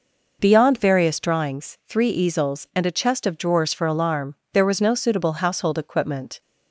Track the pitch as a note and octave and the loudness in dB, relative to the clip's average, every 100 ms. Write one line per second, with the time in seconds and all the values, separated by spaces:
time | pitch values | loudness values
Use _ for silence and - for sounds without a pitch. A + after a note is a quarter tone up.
0 | _ _ _ _ G3+ G#3+ B3+ B3+ G3 F#3+ | _ _ _ _ 4 6 6 4 2 4
1 | E3 D#3 - E3 D3 C3+ - - _ A3 | 2 0 -4 -2 -4 -6 -12 -20 _ -2
2 | A#3+ - F3 D#3+ C#3+ C#3+ - F#3 F3 - | 0 0 -2 0 -2 -4 -6 -2 -2 -2
3 | B3 B3+ G3 D#3+ F3 F3 D#3 - E3 D#3 | -2 -2 -4 -4 0 0 0 -2 -2 0
4 | E3 D3+ C#3 - _ G3+ G3 G3 G#3 A#3+ | -2 -2 -6 -12 _ 0 2 2 0 0
5 | B3 G3+ E3 D#3 F3+ F3+ E3 D#3 - E3 | -2 0 -2 -2 -4 -2 -4 -4 -4 -4
6 | D3 C#3 C3 - _ _ _ | -2 -6 -10 -16 _ _ _